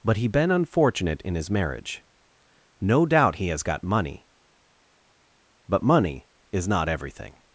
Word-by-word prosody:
But 115 -1 +1
he 120 +2 0
been 145 - +2
unfortunate 150 - +1
in 90 -2 -5
his 80 +3 -6
marriage. 95 -10 -4 0.8
No 120 - +4
doubt 160 -2 +4
he 95 -3 -4
has 80 -3 -3
got - - -4
money, - - -3 1.4
but - - 0
money 65 - +2 0.2
is 95 -1 -3
not 90 -6 0
everything." 80 -2 -7
100 Hz, 145 wpm, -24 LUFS, -, 1.4 s, No